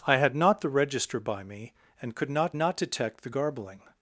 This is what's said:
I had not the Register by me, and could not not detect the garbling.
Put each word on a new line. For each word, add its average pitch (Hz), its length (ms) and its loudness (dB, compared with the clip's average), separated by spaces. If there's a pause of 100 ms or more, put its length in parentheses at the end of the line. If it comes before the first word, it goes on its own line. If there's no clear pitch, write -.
I 139 100 6
had 131 180 4
not 185 260 4
the 160 80 -2
Register 139 500 0
by 104 240 -4
me, 104 300 -14 (280)
and 120 140 -8
could 139 160 -4
not 151 240 0
not 165 220 0
detect - 460 -4
the 123 60 -8
garbling. 123 520 -4 (200)